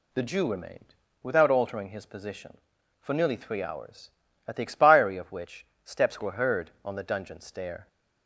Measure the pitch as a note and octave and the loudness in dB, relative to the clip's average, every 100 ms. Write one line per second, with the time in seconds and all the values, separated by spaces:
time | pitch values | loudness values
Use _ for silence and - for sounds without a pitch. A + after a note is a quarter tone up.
0 | _ - A#2+ F#3 D#3 F#2+ - G1+ - _ | _ -6 -4 -2 -2 -4 -8 -16 -20 _
1 | _ _ B2+ D#3+ D3 B2+ A#2 A2+ G2 G#2 | _ _ 0 4 6 4 0 -6 -10 -12
2 | - G#2 G2+ G2 - - _ _ _ _ | -14 -12 -12 -12 -18 -20 _ _ _ _
3 | - C#3+ E3 A2+ - G#2 F2+ D2+ G#1+ - | -4 0 0 0 -4 -6 -4 -8 -12 -20
4 | - _ _ _ - A#2 A#2 - D3+ D#3 | -20 _ _ _ -12 -8 -8 6 10 10
5 | G#2 F#2 F2 F#2 F2 - _ _ - - | 6 -2 -8 -10 -10 -16 _ _ -18 0
6 | B2 - G2+ F#2+ C3 G#2 E2 _ G2+ G2 | 0 0 -8 -2 -2 -2 -4 _ -10 -10
7 | F#2+ G2+ F#2 D#2+ - - F2+ E2+ - _ | -4 -6 -6 -16 -14 -10 -10 -10 -16 _
8 | _ _ | _ _